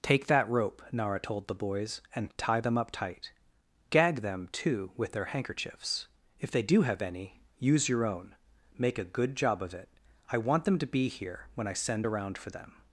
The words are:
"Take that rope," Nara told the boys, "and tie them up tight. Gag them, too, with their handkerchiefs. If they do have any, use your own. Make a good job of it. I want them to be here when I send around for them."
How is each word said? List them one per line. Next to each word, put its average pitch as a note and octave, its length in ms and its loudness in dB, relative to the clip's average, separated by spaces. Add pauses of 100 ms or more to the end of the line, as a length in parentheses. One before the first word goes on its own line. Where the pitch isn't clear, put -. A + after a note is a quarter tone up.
"Take C#3 260 4
that C3+ 220 6
rope," A2+ 320 0 (100)
Nara G#2 280 0
told G#2 280 -4
the G2+ 80 -4
boys, G2+ 460 -4 (140)
"and A2 220 -6
tie A2+ 220 2
them A#2 180 2
up A#2 140 -2
tight. - 400 -8 (580)
Gag D#3 320 4
them, F#2 300 -4
too, G#2 460 -2
with A2+ 140 -2
their G2+ 140 -2
handkerchiefs. - 840 -6 (320)
If - 120 -6
they B2 100 2
do D#3+ 200 6
have A#2+ 200 2
any, F#2 400 -8 (180)
use C#3 280 4
your A#2 180 2
own. F#2+ 300 -4 (420)
Make B2 200 0
a G#2 60 -4
good B2 320 0
job A2 260 2
of F2+ 120 -6
it. F2+ 160 -14 (420)
I B2 60 2
want C3 280 2
them F#3+ 140 4
to D3 80 0
be C3 200 2
here F#2 480 -8
when G#2+ 120 -2
I G2 60 -4
send A2 340 -2
around G2+ 320 -2
for - 140 -10
them." - 300 -16 (120)